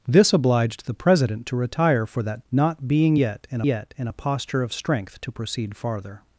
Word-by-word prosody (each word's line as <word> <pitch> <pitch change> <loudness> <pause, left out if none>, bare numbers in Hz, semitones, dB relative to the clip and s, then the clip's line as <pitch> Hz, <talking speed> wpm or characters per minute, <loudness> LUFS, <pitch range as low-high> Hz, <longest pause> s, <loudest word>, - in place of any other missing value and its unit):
This 200 +10 +7
obliged 120 -4 +2
the 125 - -5
president 125 -12 +2
to - - -4
retire 125 0 +2
for 115 +2 -5
that 110 +3 -7
not 145 0 +1
being 155 +2 +4
yet 130 -9 0
in 120 -3 -4
yet 130 -7 -2
in 125 -3 -5
a 115 - -7
posture 140 -1 -3
of 115 -3 -5
strength 120 - -4
to - - -8
proceed 110 -3 -6
farther. 105 -3 -8
125 Hz, 195 wpm, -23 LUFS, 110-145 Hz, -, This